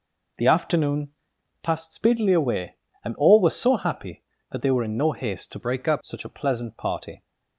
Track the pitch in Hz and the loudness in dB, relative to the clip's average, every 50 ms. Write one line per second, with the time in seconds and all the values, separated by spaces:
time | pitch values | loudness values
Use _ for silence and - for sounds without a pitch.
0 | _ _ _ _ _ _ _ - 113 123 151 175 - - 175 165 151 143 143 147 | _ _ _ _ _ _ _ 0 4 4 4 4 2 0 0 0 2 0 0 -2
1 | 147 143 _ _ _ _ _ _ _ _ _ _ - - 160 156 - - - - | -4 -8 _ _ _ _ _ _ _ _ _ _ -4 -4 -4 -4 -4 -10 -12 0
2 | - 233 240 233 220 196 180 170 143 123 110 92 90 87 _ _ _ _ _ _ | 2 2 2 2 2 2 2 2 2 0 -2 -2 -4 -8 _ _ _ _ _ _
3 | _ 117 117 - 143 170 208 220 190 160 - - - 247 262 - - 175 - - | _ -10 -4 2 6 6 6 6 6 2 0 2 0 0 0 0 -2 -4 -4 -4
4 | - 92 85 _ _ _ _ _ _ _ - 127 135 135 131 123 113 110 107 117 | -8 -12 -12 _ _ _ _ _ _ _ -8 -2 0 2 2 2 0 -2 -2 0
5 | 143 160 131 - 135 110 95 - - - - 101 - 120 127 127 - 160 151 - | 0 0 -2 -2 -4 -4 -4 -6 -8 -12 -12 -6 -4 -4 -4 -2 0 -2 -2 -2
6 | - - - - - - _ - - 139 127 113 120 113 - - - 101 90 87 | -4 -10 -10 -10 -10 -14 _ -4 -2 -2 0 -2 -4 -8 -10 -6 -4 -4 -4 -4
7 | - - 80 - _ _ _ _ _ _ _ | -8 -12 -14 -16 _ _ _ _ _ _ _